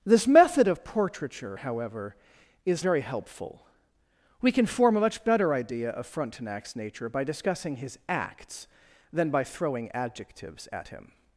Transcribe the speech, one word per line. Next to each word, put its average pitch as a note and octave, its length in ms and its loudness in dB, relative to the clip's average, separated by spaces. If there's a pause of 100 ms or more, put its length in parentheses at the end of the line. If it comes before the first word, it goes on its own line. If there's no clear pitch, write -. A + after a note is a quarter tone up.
This A3 220 6
method D4 400 8
of F3 160 2
portraiture, C3+ 720 -4
however, A2+ 600 -6 (500)
is F3 200 0
very E3+ 200 2
helpful. - 640 -10 (720)
We B3 100 4
can B3 140 4
form A#3+ 300 4
a G#3+ 40 2
much A3 240 0
better G#3 300 4
idea A#2 360 -2
of - 180 -8
Frontenac's A2 680 -8
nature A2 340 -8
by C3+ 140 -4
discussing D3+ 540 -4
his C3 220 -12 (100)
acts - 580 -8 (440)
than D#3+ 180 0
by C#3 140 0
throwing B2+ 480 -4
adjectives A2+ 800 -10
at F2 180 -10
him. - 220 -18 (240)